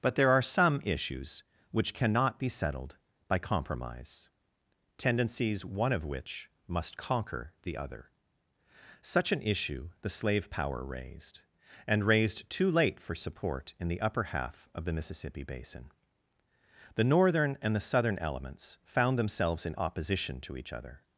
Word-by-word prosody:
But 130 -1 +2
there 135 -2 +7
are 130 0 +8
some 140 +3 +5
issues 70 -8 -2 0.3
which - - +1
cannot 120 +5 +3
be 130 - -1
settled 65 - -2 0.3
by - - +3
compromise, - - -4 0.7
tendencies 120 -4 +1
one 115 +6 0
of 80 - -2
which 70 -3 -7 0.2
must - - -3
conquer - - -3
the - - -6
other. - - -10 0.9
Such - - +3
an - - +2
issue 85 -8 -1
the 105 - -4
slave 105 +1 +2
power 70 -4 -3
raised, 65 -1 -9 0.5
and 105 -1 +4
raised 110 0 +4
too 190 +1 +3
late 165 -4 +4
for - - -7
support - - -5
in 85 - -3
the 85 +1 -3
upper 110 +2 +1
half 65 - -6
of 85 - -8
the 85 - -2
Mississippi 80 -3 -4
Basin. 65 -1 -9 1.0
The 110 - +4
Northern 150 0 +5
and 110 0 +1
the 105 - +2
Southern 120 -6 +3
elements 70 -4 -6
found 125 +1 +3
themselves 85 -8 +1
in 80 -2 -4
opposition 80 -6 -2
to 65 0 -10
each 65 - -10
other. - - -11
105 Hz, 150 wpm, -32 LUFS, -, 1.0 s, are